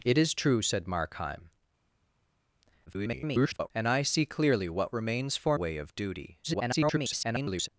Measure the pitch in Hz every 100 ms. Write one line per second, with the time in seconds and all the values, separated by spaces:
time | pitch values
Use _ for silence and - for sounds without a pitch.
0 | 120 139 160 - 151 120 - 101 90 90
1 | 78 - 78 69 80 _ _ _ _ _
2 | _ _ _ _ _ _ _ _ - 98
3 | 107 131 101 113 135 - - 113 113 131
4 | 143 - 151 - 151 117 90 85 - 117
5 | 113 120 135 - 156 147 82 78 73 -
6 | 101 87 - - - 127 120 143 151 151
7 | 131 - 117 117 139 90 -